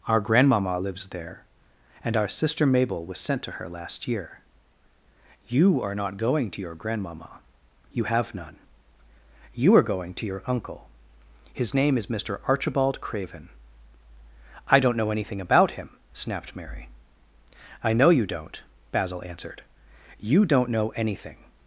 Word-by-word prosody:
Our 110 0 +4
grandmama 110 -4 +4
lives 95 0 -3
there 85 -3 -11 0.6
and 115 -1 0
our 105 -1 +2
sister 155 +7 +1
Mabel 125 -10 +2
was 95 +1 -5
sent - - -2
to - - -6
her 80 - -9
last 85 0 -7
year. 110 -9 -5 1.0
You 150 +3 +4
are 100 0 -4
not 100 -1 -4
going 120 +3 0
to 100 - -8
your 85 -3 -8
grandmama. 85 -4 -7 0.5
You 115 - -2
have 115 0 -1
none. 85 -5 -11 1.0
You - - +6
are - - +9
going 90 -1 -4
to - - -5
your 95 -2 -6
uncle. 125 -3 -5 0.6
His 125 0 -2
name 135 0 +3
is 110 -5 -4
Mister 105 -3 -4
Archibald 135 0 +1
Craven." 90 -7 -8 1.2
"I 135 - +9
don't 125 -3 +3
know 110 -2 0
anything 105 -2 -4
about 90 - +5
him," - - -11 0.2
snapped - - -4
Mary. - - -12 0.9
"I 110 - +2
know 130 +9 +7
you 125 - +4
don't," 80 -3 -8 0.3
Basil 90 -1 -2
answered. 90 -1 -8 0.6
"You 160 - +4
don't 130 -7 +3
know 110 -2 0
anything. 110 -4 -6
110 Hz, 150 wpm, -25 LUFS, 95-125 Hz, 1.2 s, are